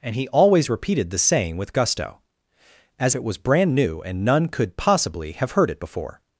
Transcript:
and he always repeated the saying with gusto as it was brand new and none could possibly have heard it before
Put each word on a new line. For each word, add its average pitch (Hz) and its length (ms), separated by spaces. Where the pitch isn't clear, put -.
and 113 140
he 131 140
always 175 420
repeated 117 400
the 95 80
saying 87 380
with 98 160
gusto 95 480
as 127 160
it 120 80
was 107 140
brand 151 380
new 87 280
and 92 220
none 156 240
could 110 280
possibly 82 560
have - 200
heard 180 180
it 76 100
before - 400